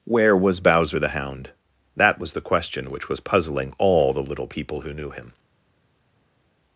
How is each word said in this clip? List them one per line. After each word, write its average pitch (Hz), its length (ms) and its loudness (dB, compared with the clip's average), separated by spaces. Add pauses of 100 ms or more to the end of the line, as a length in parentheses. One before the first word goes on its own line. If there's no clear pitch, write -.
Where 110 320 4
was 92 240 4
Bowser 85 400 4
the 73 100 0
Hound? 69 420 -8 (440)
That 101 240 2
was - 140 -8
the - 100 -6
question 78 480 -4
which 71 200 -10
was 73 100 -4
puzzling 71 600 -2
all 82 340 2
the 67 100 -4
little 67 240 -8
people 73 340 -8
who 73 120 -10
knew 73 160 -10
him. - 240 -16 (1400)